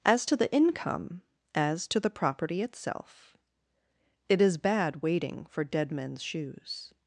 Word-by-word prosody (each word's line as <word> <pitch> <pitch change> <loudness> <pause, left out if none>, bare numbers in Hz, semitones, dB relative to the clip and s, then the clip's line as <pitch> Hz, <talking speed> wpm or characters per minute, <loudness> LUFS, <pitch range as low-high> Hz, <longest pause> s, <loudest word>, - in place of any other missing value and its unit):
"As 235 +4 +6
to 295 - +3
the 230 - +2
income! 280 - +2 0.3
As 155 +3 +1
to 220 - +3
the 215 - +1
property 170 -1 -1
itself. 240 +3 -8 0.9
It 195 -1 +6
is 195 -4 +6
bad 175 -4 +1
waiting 160 -2 -1
for 155 - -2
dead 150 0 -2
men's 135 -2 -6
shoes." 150 -3 -7
170 Hz, 145 wpm, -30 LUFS, 150-210 Hz, 0.9 s, As